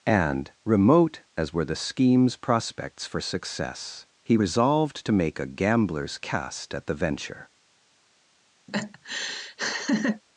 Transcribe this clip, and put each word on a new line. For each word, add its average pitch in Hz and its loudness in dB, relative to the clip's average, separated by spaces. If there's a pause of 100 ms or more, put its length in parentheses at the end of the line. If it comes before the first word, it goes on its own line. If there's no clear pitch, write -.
And, 76 2 (140)
remote 113 6 (160)
as 80 -4
were 80 0
the 78 -4
scheme's 127 2
prospects - -4
for 85 -6
success, - -8 (180)
he 117 2
resolved 120 2
to 117 0
make 85 2
a 69 -4
gambler's 82 0
cast - -8
at 71 -8
the - -2
venture. 76 -4 (3000)